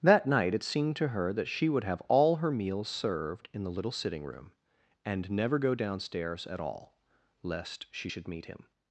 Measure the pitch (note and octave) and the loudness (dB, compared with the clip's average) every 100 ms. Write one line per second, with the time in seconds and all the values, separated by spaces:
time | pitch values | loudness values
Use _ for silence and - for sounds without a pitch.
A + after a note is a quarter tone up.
0 | E3 G3+ C3+ C#3 F2+ G#2 - D3 D3+ D3 | 8 8 6 4 4 0 0 -2 0 0
1 | D3+ A2 F2+ G#2+ - - D#3+ C#3 G#2 F2 | 0 0 0 0 -4 0 2 2 0 -4
2 | - C3 D#3 E3 E3 B2+ F#2+ F#2+ G#2+ - | 4 6 6 4 0 0 0 -2 -4 -4
3 | A2+ E2 D#2 F2+ - G#2 F#2+ F2+ A2 - | -2 -2 -4 -6 -10 -6 -4 -4 -4 -4
4 | F#2+ D#2+ C#2+ B1+ D2+ _ _ _ _ _ | -6 -6 -8 -12 -16 _ _ _ _ _
5 | G#2+ G2 F#2 G2+ A#2 D3 C3+ B2 G#2 G2 | -4 -4 -2 0 2 2 2 2 0 -2
6 | - F#2 E2+ E2+ - F2+ D2+ G#1 - _ | -4 -4 -4 -6 -8 -6 -6 -8 -14 _
7 | _ _ _ _ F#2 E2 F#2 - - - | _ _ _ _ -6 -6 -6 -14 -14 -10
8 | F#2 F#2 F2 E2 - - - _ _ | -8 -8 -8 -10 -10 -16 -18 _ _